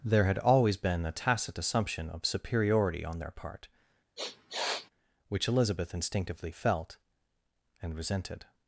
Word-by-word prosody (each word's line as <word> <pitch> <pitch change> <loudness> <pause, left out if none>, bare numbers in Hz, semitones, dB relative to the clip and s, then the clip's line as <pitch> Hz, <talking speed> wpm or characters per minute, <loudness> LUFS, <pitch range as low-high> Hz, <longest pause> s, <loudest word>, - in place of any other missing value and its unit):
There 110 -3 +5
had 95 0 +2
always 125 -5 +6
been 90 -4 -1
a 80 - -3
tacit - - 0
assumption 80 0 0
of 85 +1 -9
superiority 105 -3 +2
on 85 0 -7
their 85 - -8
part, - - -13 1.6
which 100 +1 0
Elizabeth 105 -8 +2
instinctively 85 -1 -3
felt 85 -1 -1 0.8
and 80 -2 -7
resented. 90 +3 -4
95 Hz, 125 wpm, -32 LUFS, 85-105 Hz, 1.6 s, always